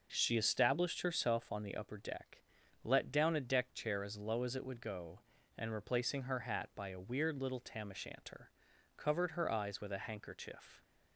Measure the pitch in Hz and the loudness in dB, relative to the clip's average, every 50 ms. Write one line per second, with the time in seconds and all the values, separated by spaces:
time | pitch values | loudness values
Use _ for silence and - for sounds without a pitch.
0 | _ _ - - - - 117 113 104 - - - 123 120 139 170 175 165 - - | _ _ 0 0 2 4 4 4 4 2 4 6 4 4 6 4 2 0 0 0
1 | - 180 170 - - 123 113 117 - - 107 104 107 101 - - 107 - 110 101 | 0 0 0 2 2 4 2 2 0 -2 -4 -2 -2 -2 -4 -4 -4 -6 -8 -6
2 | - - - - - _ - - _ _ - - - - - - - 110 127 135 | -4 -4 -6 -6 -8 _ -18 -20 _ _ -20 -20 -20 -20 -20 -10 2 4 4 4
3 | - 135 127 147 156 165 165 151 131 120 131 127 123 _ _ - - 113 104 101 | 4 4 2 4 4 6 4 2 2 4 2 2 2 _ _ -4 -2 0 0 0
4 | 101 101 104 104 104 107 113 120 127 123 120 127 - 131 127 117 - 113 98 90 | 0 -2 -4 -4 0 0 2 2 2 0 -2 -2 -4 -4 -6 -4 -4 -4 -4 -4
5 | 87 82 87 110 _ _ _ _ _ _ _ - 117 113 110 107 - - 127 120 | -6 -8 -10 -12 _ _ _ _ _ _ _ -4 -2 -2 -2 -4 -2 2 0 2
6 | 120 - - 139 127 127 135 123 117 120 107 95 101 - _ - 101 95 92 92 | 2 2 -2 -2 -2 0 -2 -2 0 0 -2 -2 -2 -4 _ -6 -4 -4 -4 -6
7 | 95 110 123 139 156 160 151 139 131 131 127 123 _ - - 110 107 101 95 - | -4 -2 0 0 2 0 0 0 -2 -2 -2 -4 _ -6 -6 -4 -4 -4 -6 -6
8 | - - - - _ - - - 127 - _ _ _ _ - - _ _ _ - | -8 -8 -10 -10 _ -14 -14 -14 -16 -18 _ _ _ _ -20 -20 _ _ _ -2
9 | - 147 151 165 180 170 151 165 165 - - 110 104 104 101 - 104 98 98 98 | 2 2 4 4 2 0 2 0 0 2 2 2 0 -2 -2 -4 -4 -2 -2 -4
10 | - - 107 104 - - 90 - - - - - - - - - _ _ _ _ | -2 -4 -6 -6 -6 -10 -10 -10 -10 -10 -10 -12 -14 -20 -20 -20 _ _ _ _
11 | _ _ _ | _ _ _